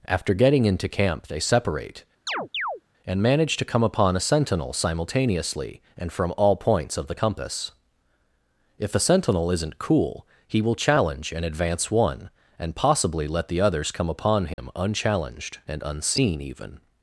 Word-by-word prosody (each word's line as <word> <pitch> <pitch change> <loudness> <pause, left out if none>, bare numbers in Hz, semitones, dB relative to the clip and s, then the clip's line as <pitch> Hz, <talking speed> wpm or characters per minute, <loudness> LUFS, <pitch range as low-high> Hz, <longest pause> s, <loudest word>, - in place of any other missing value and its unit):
After 95 +2 0
getting 130 +4 +5
into 100 -1 +1
camp 95 -5 -1
they - - -7
separate, - - 0 1.0
and 95 +1 -2
manage 140 +6 +4
to - - -2
come 120 -2 +1
upon 105 -4 +3
a 95 - -1
sentinel 95 - +1
simultaneously 85 +4 -2 0.2
and 85 -2 -8
from 85 +1 -2
all 100 -2 +5
points - - 0
of - - -5
the - - -6
compass. 110 -2 -3 1.1
If 105 -1 -5
a - - +4
sentinel 95 - +3
isn't 80 -3 -3
cool, - - 0 0.2
he 110 - +1
will 115 +1 +1
challenge 85 - +2
and 80 +1 -5
Advance 85 +1 -2
one, - - +1 0.3
and 85 -1 -7
possibly 80 0 +2
let 85 +2 -3
the 85 +1 -2
others 80 -8 +1
come 90 - -3
upon 105 +2 +1
him - - -11
unchallenged 100 - -2
and - - -8
unseen 80 - +1
even. 70 -3 -13
90 Hz, 155 wpm, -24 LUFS, 80-110 Hz, 1.1 s, getting